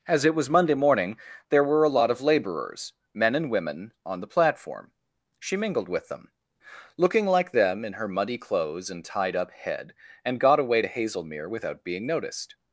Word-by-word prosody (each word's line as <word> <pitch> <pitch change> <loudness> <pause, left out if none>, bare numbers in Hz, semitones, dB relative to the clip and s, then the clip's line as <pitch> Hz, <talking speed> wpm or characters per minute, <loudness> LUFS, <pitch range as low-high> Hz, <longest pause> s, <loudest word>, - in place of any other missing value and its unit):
As 155 -3 +3
it 160 - +6
was 155 -4 -1
Monday 170 -1 +5
morning 135 -8 +3 0.3
there 145 -1 +6
were 150 +2 +4
a 155 - +6
lot 120 -4 +4
of 120 +1 -1
laborers, 150 +1 -1 0.2
men 110 0 +2
and 150 -3 -2
women, 95 +5 -4
on 95 -1 -7
the - - -10
platform. - - 0 0.5
She - - -3
mingled 210 0 -2
with - - -4
them, - - -12 0.7
looking 195 +4 +3
like 180 -1 +3
them 95 +5 +2
in 105 - -8
her 110 +2 -6
muddy 100 +5 -3
clothes 90 +5 -4
and 85 -3 -12
tied - - -3
up - - -3
head, - - -8 0.3
and 125 0 -2
got 135 +5 +7
away 120 -5 +3
to - - +2
Hazelmere 85 -10 -6
without 115 0 -7
being 90 +1 -6
noticed. - - -5
125 Hz, 190 wpm, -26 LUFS, 105-155 Hz, 0.7 s, got